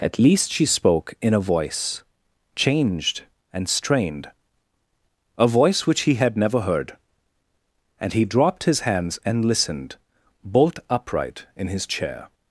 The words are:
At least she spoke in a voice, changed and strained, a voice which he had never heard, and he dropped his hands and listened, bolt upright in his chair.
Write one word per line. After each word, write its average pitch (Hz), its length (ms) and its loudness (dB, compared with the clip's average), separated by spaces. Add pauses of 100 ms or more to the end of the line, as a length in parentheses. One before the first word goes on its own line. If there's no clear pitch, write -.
At 82 160 -4
least 147 340 4
she - 140 0
spoke - 560 2
in 110 140 2
a 104 40 4
voice, 85 600 -2 (540)
changed 123 680 -2 (320)
and 92 160 -6
strained, 85 600 -2 (1040)
a 120 100 4
voice 131 380 4
which 160 160 2
he 147 140 2
had 117 200 2
never 107 260 0
heard, 85 360 -4 (1000)
and 95 140 -4
he 110 120 2
dropped 127 380 2
his 156 160 0
hands 90 440 -2
and 113 220 0
listened, 78 520 -2 (460)
bolt 131 360 2 (100)
upright 78 560 -4 (100)
in 95 120 -6
his 92 180 -4
chair. - 460 -8 (180)